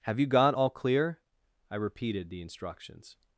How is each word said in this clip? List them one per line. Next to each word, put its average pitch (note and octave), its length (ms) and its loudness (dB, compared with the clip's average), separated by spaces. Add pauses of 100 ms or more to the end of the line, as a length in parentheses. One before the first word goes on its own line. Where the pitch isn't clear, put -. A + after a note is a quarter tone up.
Have A2 180 -2
you C#3+ 60 4
got C3 280 4
all C3 200 2
clear?' D3 500 0 (500)
"I G#2+ 40 -8
repeated G2+ 560 -4
the F2+ 100 -10
instructions. - 760 -14 (200)